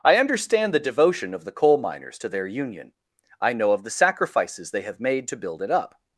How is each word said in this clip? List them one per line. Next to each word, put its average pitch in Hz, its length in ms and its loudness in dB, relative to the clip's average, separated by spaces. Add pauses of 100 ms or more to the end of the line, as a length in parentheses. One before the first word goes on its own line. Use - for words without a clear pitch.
I 170 140 6
understand 220 560 0
the 151 60 2
devotion 135 540 2
of 85 120 -10
the 98 60 -8
coal 147 260 4
miners 73 400 -8
to 113 120 -8
their 95 180 -4
union. 104 460 -8 (480)
I 120 120 0
know 107 200 2
of 98 100 0
the 107 80 -12
sacrifices 165 800 0
they 98 120 -4
have 101 180 -12
made 127 280 -2
to 135 80 -8
build 90 240 -8
it 101 100 -4
up. - 280 -4 (180)